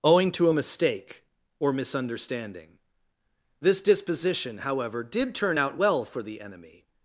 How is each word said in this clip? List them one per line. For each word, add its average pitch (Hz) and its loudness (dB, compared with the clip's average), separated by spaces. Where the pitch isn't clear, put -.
Owing 180 6
to 170 2
a 160 4
mistake 139 -2
or 139 0
misunderstanding, 117 -6
this 185 2
disposition, 170 0
however, 120 -4
did 233 -4
turn 170 0
out 139 -2
well 170 2
for - -8
the 107 -12
enemy. 87 -20